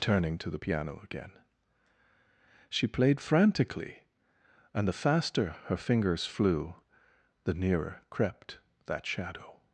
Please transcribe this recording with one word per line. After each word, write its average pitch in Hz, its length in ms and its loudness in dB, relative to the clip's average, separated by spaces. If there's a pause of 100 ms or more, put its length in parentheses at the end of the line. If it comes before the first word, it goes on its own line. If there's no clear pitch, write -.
Turning 87 380 0
to - 100 -6
the 78 80 -6
piano 78 480 -6
again, - 280 -14 (1400)
she - 180 0
played 135 320 4
frantically, - 840 2 (720)
and 104 140 2
the 175 60 0
faster 147 540 2 (180)
her 92 100 0
fingers 98 500 0
flew, 87 480 0 (720)
the 87 100 -2
nearer 87 460 0 (100)
crept - 500 -4 (260)
that 78 200 -6
shadow. - 540 -10 (140)